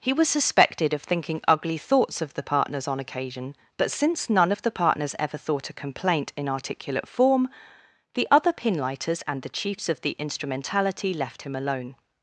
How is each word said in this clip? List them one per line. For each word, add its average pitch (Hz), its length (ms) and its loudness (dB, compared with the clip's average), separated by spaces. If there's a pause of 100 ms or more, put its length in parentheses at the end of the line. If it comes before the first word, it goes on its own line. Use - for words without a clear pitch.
He 254 120 0
was 302 140 4
suspected - 680 4
of 147 80 -8
thinking 165 440 -2
ugly 160 300 2
thoughts - 460 2
of 143 100 -8
the - 80 -4
Partners 139 460 0
on 135 120 -2
occasion, 131 560 -8 (220)
but - 140 0
since 311 400 -2
none 185 200 6
of 202 140 0
the 226 80 0
Partners 156 480 0
ever 151 180 -4
thought 147 320 -2
a 139 40 -12
complaint 143 640 -2
in 143 120 -4
articulate - 600 -4
form, 254 400 4 (680)
the 247 160 -2
other 302 220 6
pinlighters 160 760 -2
and 135 160 -4
the 135 80 -8
Chiefs - 380 -4
of 156 120 -2
the - 140 -2
Instrumentality 185 1000 -2
left 147 300 -4
him 139 140 -6
alone. 131 400 -4 (260)